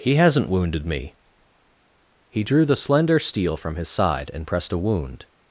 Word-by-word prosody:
"He 135 Hz, +1 st, +2 dB
hasn't 160 Hz, -, +5 dB
wounded 85 Hz, -4 st, -1 dB
me!" 75 Hz, -6 st, -6 dB, 1.1 s
He 105 Hz, -, -3 dB
drew 145 Hz, +9 st, +4 dB
the 140 Hz, -2 st, +3 dB
slender 155 Hz, +5 st, +3 dB
steel 95 Hz, -, 0 dB
from 80 Hz, +1 st, -8 dB
his 85 Hz, -1 st, -5 dB
side -, -, -1 dB
and 80 Hz, 0 st, -10 dB
pressed 90 Hz, +4 st, -2 dB
a -, -, 0 dB
wound. 85 Hz, -, -4 dB
95 Hz, 175 wpm, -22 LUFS, -, 1.1 s, hasn't